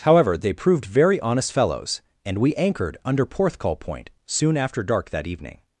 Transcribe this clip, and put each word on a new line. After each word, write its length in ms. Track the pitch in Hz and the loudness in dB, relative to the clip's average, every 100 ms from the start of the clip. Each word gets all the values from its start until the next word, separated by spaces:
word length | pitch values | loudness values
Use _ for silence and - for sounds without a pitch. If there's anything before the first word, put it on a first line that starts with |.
However 360 | 156 170 120 85 | 6 6 6 0
they 160 | 104 | -2
proved 320 | 87 180 170 | 0 2 2
very 340 | 95 113 175 202 | 2 2 4 2
honest 320 | 113 123 - | 0 -2 -2
fellows, 500 | - 107 64 - - _ _ | 0 0 -2 -6 -10 _ _
and 120 | 101 95 | -6 0
we 180 | 135 | 0
anchored 420 | - 190 185 87 - | 2 -2 -2 -6 -6
under 200 | 127 139 | -4 -2
Porthcawl 540 | 123 - 190 - 95 78 | -2 0 -2 0 -4 -4
point 300 | - 65 - _ | -8 -12 -14 _
soon 320 | - - 156 156 | -8 -2 0 0
after 260 | 131 - | -2 -4
dark 260 | 95 113 - | -2 -2 -2
that 180 | 80 85 | -8 -6
evening. 340 | 87 67 - _ _ | -10 -12 -18 _ _